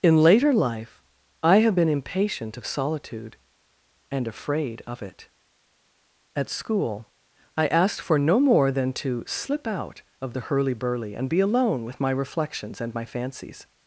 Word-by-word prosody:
In 160 -3 +7
later 225 - +7
life, 115 - -1 0.4
I 170 +5 +8
have 220 -2 +5
been 170 -3 +3
impatient 145 - -2
of 120 - -12
solitude, 135 -6 -5 0.7
and 135 -3 -2
afraid 135 +1 -4
of 120 0 -9
it; 95 -2 -13 1.1
at 140 -1 -2
school, 115 - -2 0.5
I 155 -1 +3
asked 175 +7 +2
for 155 -4 +2
no 160 +10 +4
more 235 - +5
than 130 -1 -1
to 125 -4 -4
slip 285 -2 -3
out 210 -5 -6 0.2
of 130 -3 -6
the 130 +1 -5
hurly 135 -1 0
burly 120 -3 -4
and 130 +4 -4
be 170 +6 +1
alone 215 - +2
with 125 +3 -10
my 135 -1 +1
reflections 135 -3 -4
and 115 -1 -5
my 115 0 -5
fancies. 125 +2 -8
140 Hz, 160 wpm, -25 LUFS, 120-175 Hz, 1.1 s, I